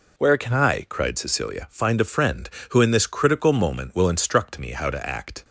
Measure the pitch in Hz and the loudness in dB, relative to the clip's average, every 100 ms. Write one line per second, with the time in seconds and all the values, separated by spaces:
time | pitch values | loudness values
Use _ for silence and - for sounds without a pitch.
0 | _ _ 143 143 117 127 139 78 - - | _ _ 2 2 2 2 2 0 -6 -4
1 | 64 60 - - 52 50 - - 113 113 | -4 -4 -6 -6 -6 -8 -12 -4 -2 0
2 | 113 - 135 67 - - - 123 117 113 | 0 0 -2 -2 -10 -14 2 4 6 4
3 | - - 143 147 160 139 85 64 65 87 | 0 0 2 4 2 2 0 -2 -6 0
4 | 92 85 - - - - 64 60 71 67 | 2 2 0 0 -2 -12 -10 -6 -6 -4
5 | - 60 - - _ | -8 -10 -12 -18 _